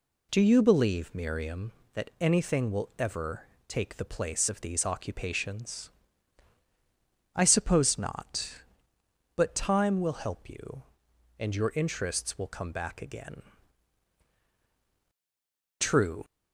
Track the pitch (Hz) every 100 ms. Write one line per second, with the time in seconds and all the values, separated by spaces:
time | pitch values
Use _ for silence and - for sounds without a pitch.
0 | _ _ _ 196 202 247 226 170 113 87
1 | 82 90 82 80 78 87 110 - _ -
2 | - _ 165 175 - 143 120 101 - -
3 | 117 82 80 - - _ _ 127 98 -
4 | - - 87 80 - 104 87 87 101 90
5 | - - 92 - - 104 120 - - _
6 | _ _ _ _ _ _ _ _ _ _
7 | _ _ _ - 180 - - 175 135 -
8 | 101 - - - - - _ _ _ _
9 | _ _ _ - 165 - - 196 202 190
10 | 170 147 - 87 - - - 135 - _
11 | _ _ _ - 110 104 110 156 160 -
12 | 90 - - - 95 - 87 85 85 -
13 | - - - - - _ _ _ _ _
14 | _ _ _ _ _ _ _ _ _ _
15 | _ _ _ _ _ _ _ _ - 147
16 | 92 82 - _ _